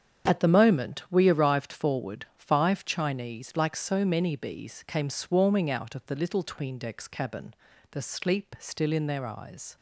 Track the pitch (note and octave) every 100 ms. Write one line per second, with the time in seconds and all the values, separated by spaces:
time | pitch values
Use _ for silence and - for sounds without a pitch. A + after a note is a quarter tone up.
0 | _ _ - F3 E3+ F#3 A3+ D3+ A2 C3
1 | - F3+ F#3 D#3 D3 C#3+ - - D3+ C3
2 | F#2+ A2+ - _ - C#3+ E3 G3 - -
3 | D3 C3 A#2+ A2+ B2+ - D#3 - - G3
4 | G3 E3+ F3+ C#3+ - - A2+ - - D#3+
5 | C#3+ - - F3+ G3 G3+ D#3 B2 A#2 C3+
6 | - C#3 E3+ G3+ E3 - C#3 B2+ A#2 -
7 | - - B2+ G2 G2 - _ _ _ D3
8 | - - F#3 G3 - - - - D3+ D#3
9 | D3 C#3+ B2 G#2+ F2+ - - -